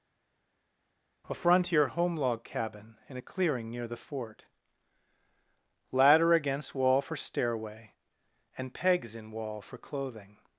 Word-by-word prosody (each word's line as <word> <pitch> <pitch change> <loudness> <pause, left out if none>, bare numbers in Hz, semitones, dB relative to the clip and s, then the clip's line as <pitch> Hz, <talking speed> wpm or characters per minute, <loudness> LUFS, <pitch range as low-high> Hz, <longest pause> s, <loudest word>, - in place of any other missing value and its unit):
A - - -3
Frontier 175 -4 +4
Home 170 +3 -1
Log 125 -6 -1
cabin 110 0 -7
in 130 - -9
a - - -5
clearing 135 -8 -2
near 120 0 -5
the 120 +1 -7
fort. 120 -7 -8 1.5
Ladder 150 +6 +7
against 145 -3 0
wall 130 0 +4
for 135 - -7
stairway 110 -2 -3 0.7
and 130 0 -6
pegs 180 - +1
in 110 -1 -11
wall 110 -1 -6
for 125 - -12
clothing. 115 -9 -8
130 Hz, 125 wpm, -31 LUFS, 115-150 Hz, 1.5 s, Ladder